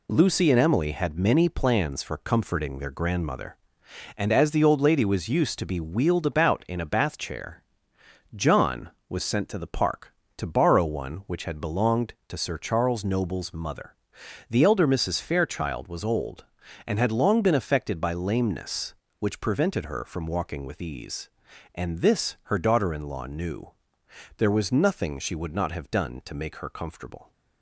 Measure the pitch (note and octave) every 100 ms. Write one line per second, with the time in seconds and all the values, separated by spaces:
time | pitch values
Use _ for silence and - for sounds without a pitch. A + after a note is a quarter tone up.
0 | - A2 F#3 - F3 A#2+ D#3 A#2 D2+ D2
1 | F2 D#2 F#2+ D3 E3+ - C3 A#2 D#2+ C2+
2 | - D2+ - A#2 G#2 E2 D2 C2+ C#2 C#2+
3 | E2+ F2+ D#2+ C2 G1+ - _ _ _ -
4 | - - G#2 A2+ D3+ D3+ D3+ D3 D3 D#3+
5 | G#2 G2 E2+ D#3+ C#3+ - E2 F2+ D#2+ F#2+
6 | D#3 F3 D3+ D3 D#3+ F#2 - F2+ D#2+ G#2+
7 | D3 - - B1 G1+ E2 _ _ _ _
8 | - - _ G2+ B2+ G3 E2 A#1+ - _
9 | _ F#2 - G#2+ - F#2+ E2+ - E2 -
10 | - _ _ - E2+ A#2 E3+ A#2 E2 D2+
11 | C2+ F#2 - F2 - D#2 D#2 E2+ A2+ A#2
12 | A2+ - _ - - D#2+ - A#2 B2+ A#2
13 | G2 F#2+ F2+ F#2 F2 D#2+ E2 C#2 - _
14 | _ - - - - A#2 F3 G#3+ D3+ C3
15 | F#2+ E2+ - F3 E3+ - D2 B1 D2+ E2+
16 | G#2+ A2 A1+ - _ _ - - - G2+
17 | A2 A2 D#3+ A3+ G3 D3 - C#3 - E2+
18 | E2+ F2 F#2 A#2 A#2 C2+ - - - -
19 | _ _ G#2 - - G2+ F3 - D2 C2
20 | - - E2 E2+ E2+ D2 C2+ - E2+ C2+
21 | G1+ - - _ _ - - - F2 E2
22 | E3 A#3 - - - G2+ G#2+ A2+ F#2+ D2+
23 | D2 C2+ B1+ D2+ E2+ A1+ G1+ _ _ _
24 | _ - - - G#2+ G#2+ G2+ B2+ G3 -
25 | D#2+ C#2 - D#2+ E2 E2+ E2 E2 C#2+ G#2
26 | C#2 B1+ - D2 D#2 - - - E2 -
27 | - - - _ _ _